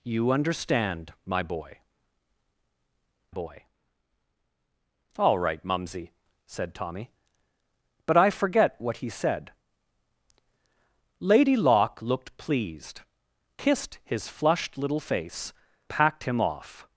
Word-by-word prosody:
You 115 Hz, +1 st, 0 dB
understand, 115 Hz, -, -1 dB
my 95 Hz, 0 st, -1 dB
boy 80 Hz, -3 st, -9 dB, 1.5 s
boy?" -, -, -10 dB, 1.5 s
"All -, -, +4 dB
right, 80 Hz, -1 st, -2 dB
mumsy," 90 Hz, -2 st, -5 dB, 0.3 s
said -, -, -7 dB
Tommy. 95 Hz, +8 st, -9 dB, 0.9 s
"But 160 Hz, +1 st, +5 dB
I 190 Hz, +4 st, +9 dB
forget 200 Hz, +2 st, +2 dB
what 115 Hz, -1 st, -4 dB
he 120 Hz, -, -7 dB
said." 95 Hz, -, -3 dB, 1.7 s
Lady 255 Hz, +8 st, +6 dB
Locke 215 Hz, -, +4 dB
looked 130 Hz, +3 st, -4 dB
pleased, 105 Hz, -, -5 dB, 0.5 s
kissed 280 Hz, -1 st, 0 dB
his -, -, -5 dB
flushed 155 Hz, -2 st, 0 dB
little 145 Hz, +2 st, -2 dB
face, 85 Hz, -, -5 dB, 0.4 s
packed 155 Hz, 0 st, +2 dB
him 120 Hz, -2 st, -1 dB
off. -, -, -4 dB
125 Hz, 100 wpm, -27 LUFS, -, 1.7 s, I